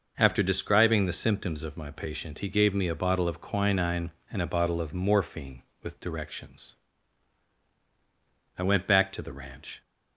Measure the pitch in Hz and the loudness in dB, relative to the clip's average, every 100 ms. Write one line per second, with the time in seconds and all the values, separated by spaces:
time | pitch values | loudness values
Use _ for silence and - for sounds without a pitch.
0 | _ - 107 - 92 92 - 104 110 110 | _ 4 4 4 2 0 2 4 6 4
1 | 95 82 120 98 92 78 76 80 73 - | 2 2 0 0 -2 -4 -6 -8 -10 -8
2 | 78 78 80 73 98 104 104 98 90 80 | -8 -6 -8 -8 -2 2 2 2 -2 0
3 | 90 92 87 82 - 101 101 95 87 87 | 0 2 0 -2 -4 0 2 2 0 -2
4 | 82 _ _ 101 85 87 85 85 78 87 | -4 _ _ -4 -2 0 0 0 -4 -2
5 | 95 104 - - 69 65 _ _ 85 - | 2 2 0 -8 -10 -14 _ _ -12 -8
6 | 87 80 76 - - - - - _ _ | -6 -6 -6 -10 -12 -14 -16 -18 _ _
7 | _ _ _ _ _ _ _ _ _ _ | _ _ _ _ _ _ _ _ _ _
8 | _ _ _ _ _ - 92 98 - 98 | _ _ _ _ _ -4 2 2 6 4
9 | 98 - 73 67 67 67 - - _ _ | 4 -4 -10 -10 -12 -14 -16 -18 _ _
10 | _ | _